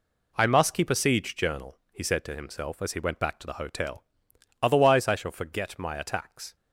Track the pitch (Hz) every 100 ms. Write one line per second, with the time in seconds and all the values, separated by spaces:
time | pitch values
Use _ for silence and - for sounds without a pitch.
0 | _ _ _ - 113 131 151 - 170 127
1 | 143 120 - - 85 71 65 _ _ -
2 | 82 82 - 73 71 - 73 - 98 -
3 | 82 80 78 - - - 73 - 73 65
4 | _ _ _ _ _ _ 123 143 135 135
5 | 113 104 87 - 82 104 98 - 87 73
6 | 71 92 - - - _ _